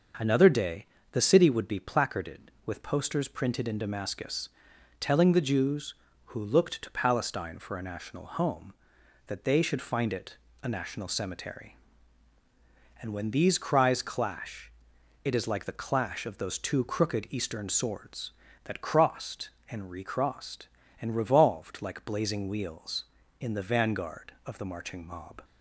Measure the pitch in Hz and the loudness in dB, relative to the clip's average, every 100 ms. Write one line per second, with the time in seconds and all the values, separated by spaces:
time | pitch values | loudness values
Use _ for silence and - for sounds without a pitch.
0 | _ - 110 117 185 123 90 85 - _ | _ -4 2 8 8 8 0 -6 -14 _
1 | _ 127 - 190 175 113 98 98 - 151 | _ -2 8 8 8 6 -2 -6 0 2
2 | 135 98 80 67 - _ - 107 - 147 | 2 -2 -6 -14 -20 _ -8 -6 -2 -2
3 | - 147 139 - 127 117 117 107 104 101 | 0 -2 -4 -2 -2 0 -2 -2 -2 -4
4 | 98 - - - - _ - - - _ | -6 -8 -8 -8 -10 _ -20 -20 -20 _
5 | - 143 180 175 139 139 135 147 143 - | 2 6 8 6 4 2 2 0 -8 -16
6 | _ _ - 113 104 139 170 - - - | _ _ -10 -8 4 4 4 -8 -10 -2
7 | 127 120 - 98 85 90 - 95 92 87 | 0 2 -2 -6 -8 -12 -10 -8 -8 -10
8 | - 90 85 - 170 82 85 - _ _ | -12 -14 -10 -2 -2 -2 -14 -20 _ _
9 | _ _ - 101 131 147 165 135 - 117 | _ _ -8 -4 2 2 2 -4 -2 0
10 | 113 95 - - _ _ 127 101 85 - | 0 -2 -8 -20 _ _ -6 -4 -6 -8
11 | 95 - 98 87 - - 104 - _ _ | -6 -4 -4 -6 -10 -12 -16 -20 _ _
12 | _ _ _ _ _ _ _ _ - - | _ _ _ _ _ _ _ _ -20 -12
13 | 113 104 107 127 180 180 - 139 127 127 | -6 -4 0 4 4 2 2 4 4 2
14 | - - 107 87 - - - - _ _ | -4 -4 -4 -4 -12 -14 -18 -20 _ _
15 | _ _ 139 120 110 101 - - - 135 | _ _ 0 0 0 -2 -4 -10 -2 0
16 | 113 - 113 101 95 - - 131 120 - | 0 -6 -10 -6 -6 -4 0 0 0 2
17 | 160 113 - 127 - 110 101 - 120 101 | 2 2 -4 -6 -6 -6 -4 -2 -2 -6
18 | - - - _ - - - - - 156 | -12 -14 -14 _ -20 -20 -12 -10 2 4
19 | 160 - - - - _ - 113 95 90 | 4 2 -14 -12 -16 _ -12 -10 -8 -10
20 | 101 - 135 - - - - _ _ - | -6 -2 -2 -4 -14 -16 -20 _ _ -8
21 | 113 113 104 139 147 82 - - 101 - | -4 -2 4 6 6 4 -12 -10 -8 -8
22 | - 107 107 104 98 104 92 78 - - | -6 -2 -2 -2 -4 -2 -4 -8 -10 -10
23 | - _ _ _ 123 104 92 117 110 98 | -10 _ _ _ -6 -6 0 2 2 0
24 | 82 80 - - - 110 95 85 - 90 | -6 -10 -18 -16 -14 -10 -8 -8 -10 -12
25 | 85 87 78 - - _ | -12 -12 -14 -18 -20 _